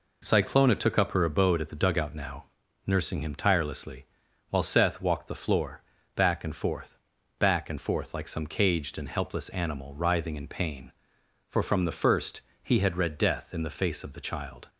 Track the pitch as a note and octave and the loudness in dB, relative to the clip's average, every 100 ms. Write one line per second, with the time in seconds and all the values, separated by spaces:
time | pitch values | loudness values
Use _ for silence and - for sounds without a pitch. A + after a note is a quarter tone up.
0 | _ _ - G#2+ G2 C#3 C3+ G#2 A2+ - | _ _ 2 2 4 4 6 4 2 2
1 | G2 F#2+ E2+ D2+ F#2+ E2+ D#2 D2+ F#2 D#2+ | 2 2 2 4 4 4 0 0 0 2
2 | D2+ D2+ C#2+ C#2+ - _ _ _ - F#2+ | -2 -6 -8 -10 -14 _ _ _ -2 0
3 | - E2 D2 C#2+ G2+ F#2 D2+ C#2+ - C2 | 0 -4 -4 0 2 2 0 -6 -10 -12
4 | - _ _ _ _ F#2+ E2+ A#2+ F#2+ - | -18 _ _ _ _ 0 2 4 2 2
5 | F#2 E2+ - E2+ - F#2+ C#2+ - _ _ | 0 0 -4 -8 0 0 0 -10 _ _
6 | _ - F#2 E2+ E2 D#2 F#2 D2 - _ | _ 0 2 2 -6 -4 -4 -4 -10 _
7 | _ _ _ _ G2 F2 - D2 - E2+ | _ _ _ _ 2 2 -2 -6 -2 -2
8 | D2+ D#2+ D#2+ - D#2 - G2 E2+ D2 - | -2 -8 -6 -6 -6 2 4 4 -2 -8
9 | C#2 - F#2 E2+ - F2+ E2+ C#2+ C2+ C#2+ | -6 -4 -4 -4 -6 -4 -4 -4 -8 -2
10 | E2+ F2 D#2+ D2 C#2 - E2+ C#2 B1+ _ | 0 0 -2 -6 -8 -4 -4 -4 -14 _
11 | _ _ _ _ _ A2+ G2 F#2+ E2+ - | _ _ _ _ _ -2 2 2 2 0
12 | C3 F#2+ - - _ _ - A#2 F#2+ F2 | 2 2 -2 -10 _ _ 0 2 2 0
13 | E2+ D2+ G2 C#2+ - E2+ D#2+ - F2+ D#2 | -2 2 0 0 -6 -6 -6 -2 -4 -2
14 | D#2 - - D2+ C#2 B1 - | -10 -10 -8 -6 -8 -12 -20